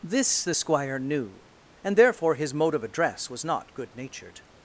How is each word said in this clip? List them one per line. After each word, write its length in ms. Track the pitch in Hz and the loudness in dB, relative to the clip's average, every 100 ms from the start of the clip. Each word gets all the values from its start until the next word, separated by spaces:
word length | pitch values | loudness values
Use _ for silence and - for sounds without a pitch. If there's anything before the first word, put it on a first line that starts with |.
This 420 | 160 247 254 - | 0 0 2 0
the 120 | - | 0
squire 460 | 156 - 147 139 135 | -2 2 0 0 -4
knew, 460 | 135 147 107 95 - - - - | -2 -2 -4 -10 -20 -20 -20 -8
and 140 | 196 202 | 2 6
therefore 380 | 247 - 165 | 6 6 0
his 180 | 139 147 | 2 -2
mode 220 | 147 160 | 0 0
of 100 | 151 | 0
address 460 | 107 - 160 98 - | -4 0 -2 -2 -10
was 140 | 123 | -6
not 280 | 160 139 - | -4 -4 -4
good 240 | - 120 117 | -12 -10 -10
natured. 460 | 131 - 90 - - - | -14 -14 -18 -20 -20 -20